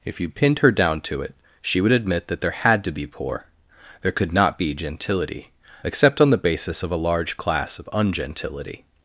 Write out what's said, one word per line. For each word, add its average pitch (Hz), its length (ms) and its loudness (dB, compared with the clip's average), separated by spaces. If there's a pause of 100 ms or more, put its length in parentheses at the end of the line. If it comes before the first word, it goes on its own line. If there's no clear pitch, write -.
If - 140 -8
you 87 100 -2
pinned 143 300 2
her 135 120 8
down 82 300 2
to 71 200 -6
it, - 140 -10 (260)
she - 200 0
would 107 100 4
admit 101 360 0
that 87 140 -6
there 87 100 0
had 110 340 2
to 90 60 -2
be - 160 -8
poor; - 400 -8 (560)
there 92 80 2
could 85 220 -2
not 92 260 2
be 76 160 0
gentility, 85 760 -6 (340)
except - 360 4
on 143 100 8
the 117 80 6
basis 82 440 -2
of 87 100 -4
a 87 40 0
large 85 420 -2
class 78 400 -2
of - 140 -14
ungentility. 73 920 -4 (180)